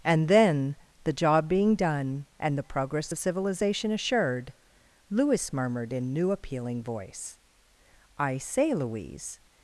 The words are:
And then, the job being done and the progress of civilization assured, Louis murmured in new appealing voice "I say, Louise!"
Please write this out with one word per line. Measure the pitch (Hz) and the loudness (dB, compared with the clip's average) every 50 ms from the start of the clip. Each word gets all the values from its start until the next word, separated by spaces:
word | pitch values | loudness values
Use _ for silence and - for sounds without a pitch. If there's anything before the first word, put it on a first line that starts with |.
| - | 4
And | 156 170 160 160 | 4 4 4 6
then, | 156 196 220 226 190 151 143 135 139 143 - - _ _ _ - | 6 6 8 8 6 4 2 0 -2 -4 -8 -14 _ _ _ -4
the | 160 147 | -2 0
job | - 170 156 151 160 156 | 2 4 4 4 4 4
being | 156 180 190 202 214 220 | 2 2 2 4 4 4
done | - 190 165 151 143 135 131 135 143 143 _ _ _ | 4 2 0 0 -2 -2 -4 -4 -6 -8 _ _ _
and | - 156 143 | -2 -2 -2
the | 139 135 | -2 -4
progress | - - 139 135 135 151 151 151 - | -4 -4 -4 -2 -2 -2 -4 -4 -4
of | 170 | -6
civilization | - - 190 170 190 190 202 190 - 208 202 202 - - 214 | -2 -2 -2 -2 0 -2 -2 -2 0 0 0 0 0 -2 -2
assured, | 214 208 - - 254 233 185 135 123 123 123 - - _ _ _ _ _ _ _ _ _ _ _ | -2 -2 -2 0 2 2 2 2 0 -4 -6 -10 -18 _ _ _ _ _ _ _ _ _ _ _
Louis | 196 226 285 294 262 196 - - | 0 0 2 2 2 0 0 -4
murmured | - 135 127 123 120 120 117 113 | -4 -2 -2 -2 -2 -4 -6 -6
in | 131 127 127 127 | -4 -4 -4 -4
new | 135 156 175 185 | -2 -2 0 -2
appealing | 202 190 - - 135 127 120 123 120 120 | -2 -4 -6 -8 -8 -6 -6 -6 -6 -6
voice | 113 120 117 107 95 - - - - - - _ _ _ _ _ _ _ _ _ _ _ - _ _ _ _ | -6 -6 -8 -8 -10 -12 -14 -14 -14 -14 -16 _ _ _ _ _ _ _ _ _ _ _ -20 _ _ _ _
"I | - 147 139 131 | -4 -2 -2 -2
say, | 135 - - - 254 285 320 | -4 -6 -2 0 2 2 2
Louise!" | 269 170 135 117 113 110 85 - - - - - - _ _ _ _ _ | 2 0 -2 -2 -4 -6 -8 -10 -12 -12 -14 -14 -14 _ _ _ _ _